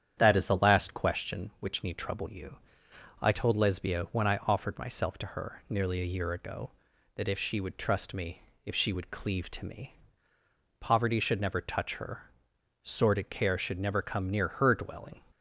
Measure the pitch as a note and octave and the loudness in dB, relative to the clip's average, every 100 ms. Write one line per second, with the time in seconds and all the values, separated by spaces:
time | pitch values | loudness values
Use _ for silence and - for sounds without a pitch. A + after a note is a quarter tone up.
0 | _ - A2 G2 - F#2+ G2+ G2 - - | _ 6 6 6 4 4 8 8 6 0
1 | F2 - - F#2 G2+ _ G2 - F#2 - | -2 0 -6 -8 -10 _ -6 -4 -6 -6
2 | - A2 F#2+ - D2+ - _ _ _ - | -8 -6 -8 -8 -14 -16 _ _ _ -20
3 | - - A2 - A#2+ G#2+ G#2 F#2+ F#2+ F2 | -20 0 2 4 2 4 4 2 -2 -2
4 | F2 A2+ G#2 G2+ - G2+ - - B2 - | -2 0 2 2 2 0 0 -8 -4 -2
5 | F2 - - - F#2 - - G#2 F#2 F2+ | -2 -4 -8 -6 -8 -12 -4 -2 0 0
6 | F2+ F#2 E2+ F2 - G#2 A#2 _ _ _ | -2 -2 -2 -4 -6 -8 -10 _ _ _
7 | _ - G2+ G2 - G#2+ F#2 - - G2 | _ -6 -4 -2 -2 -2 -4 -6 0 0
8 | - F#2+ E2+ - - _ - - - F#2 | 0 -6 -8 -10 -20 _ -6 -2 -2 -2
9 | - - G#2+ F#2 F2+ - F#2+ - C3+ - | -6 -6 -4 -4 -4 -8 -10 -10 -16 -18
10 | - _ _ _ _ _ _ _ - A#2 | -20 _ _ _ _ _ _ _ 2 2
11 | A#2 A2+ - G#2 G2 F2+ - - - - | 4 0 0 0 0 -2 -2 -4 -4 -8
12 | - - - _ _ _ _ _ - - | -10 -12 -14 _ _ _ _ _ -4 2
13 | A2+ G2+ - - G2+ F2+ - F#2 G2+ G2 | 4 4 -2 -2 0 0 -4 -2 -2 -2
14 | - G#2 F#2 G#2 F2+ - C3+ A#2 - - | -4 -4 -2 0 0 2 2 2 -2 -10
15 | - - _ _ | -14 -18 _ _